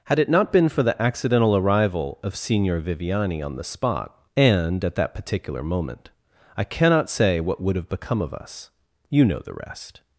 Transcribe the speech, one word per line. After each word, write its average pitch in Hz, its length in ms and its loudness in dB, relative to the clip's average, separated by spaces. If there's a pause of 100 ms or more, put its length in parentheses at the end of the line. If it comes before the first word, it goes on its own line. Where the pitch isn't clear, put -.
Had 147 140 2
it 147 100 2
not 180 220 2
been 175 160 6
for 147 160 0
the 117 180 0
accidental 117 560 2
arrival 95 680 0
of 98 140 -6
Signor 98 440 0
Viviani 87 640 -4
on 71 120 -8
the 71 80 -10
spot, 78 520 -4 (200)
and 92 480 2
at 87 120 -4
that - 180 -2
particular - 480 -6
moment, 80 480 -6 (460)
I 98 80 -4
cannot 165 460 2
say 92 300 0
what 85 200 -4
would 92 160 -2
have 85 140 -6
become 104 320 -4
of 73 120 -6
us. - 360 -18 (400)
You 143 140 4
know 82 160 2
the 50 140 -12
rest." - 460 -16 (180)